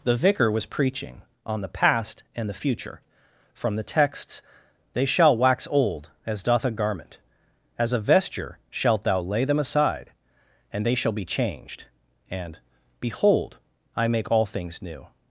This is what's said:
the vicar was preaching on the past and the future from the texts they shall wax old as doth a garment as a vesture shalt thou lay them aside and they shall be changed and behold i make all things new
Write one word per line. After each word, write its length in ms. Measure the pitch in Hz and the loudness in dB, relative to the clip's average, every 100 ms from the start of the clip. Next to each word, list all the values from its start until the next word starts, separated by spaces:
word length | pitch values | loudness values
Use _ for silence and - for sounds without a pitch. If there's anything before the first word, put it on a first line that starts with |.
the 120 | 120 | 2
vicar 340 | 120 175 202 117 | 4 2 4 2
was 160 | 107 | 2
preaching 560 | - - 135 - 65 62 - _ | -2 -2 -2 -2 -10 -14 -20 _
on 160 | - 110 | -6 -6
the 60 | 98 | -6
past 560 | - 170 123 110 - _ | 2 2 2 -2 -10 _
and 140 | - 104 | -6 -6
the 40 | |
future 480 | 98 143 120 - - _ _ _ _ _ | -2 -2 -2 -6 -14 _ _ _ _ _
from 220 | - 117 | -6 -2
the 80 | 104 | -2
texts 580 | 104 160 143 - - - _ - _ _ _ | -2 2 2 0 -10 -12 _ -20 _ _ _
they 120 | 120 | -2
shall 320 | 135 - 160 113 | 0 6 6 6
wax 300 | 127 127 - | 4 2 0
old 400 | 143 117 80 73 _ | 2 2 -2 -10 _
as 180 | - 107 | -6 -4
doth 220 | - 120 | 0 2
a 60 | 123 | 0
garment 480 | 110 107 92 - - _ _ _ _ _ - | -2 -2 -4 -10 -20 _ _ _ _ _ -4
as 160 | 117 | 0
a 60 | 117 | 0
vesture 580 | 107 180 - - 71 - _ | 4 4 4 -6 -8 -12 _
shalt 340 | - 123 110 | -2 0 2
thou 160 | 110 95 | 2 0
lay 260 | 90 104 | 0 -2
them 140 | 131 147 | 0 0
aside 520 | 147 147 143 71 65 _ _ _ _ _ _ | 0 0 0 -2 -12 _ _ _ _ _ _
and 120 | 104 | -2
they 100 | 107 | 0
shall 160 | 127 123 | 0 -2
be 140 | 104 | -4
changed 600 | 92 - 117 71 60 - - _ _ _ _ | -4 -2 -2 -4 -14 -16 -16 _ _ _ _
and 300 | 95 87 78 _ _ _ _ | -8 -8 -12 _ _ _ _
behold 600 | 120 - 208 135 76 - _ _ _ | -8 2 4 4 0 -12 _ _ _
i 120 | - 117 | -2 0
make 240 | 117 104 | 0 2
all 140 | 113 | 0
things 360 | 107 101 87 85 | 2 -4 -6 -8
new 260 | 90 73 - _ _ | -10 -12 -14 _ _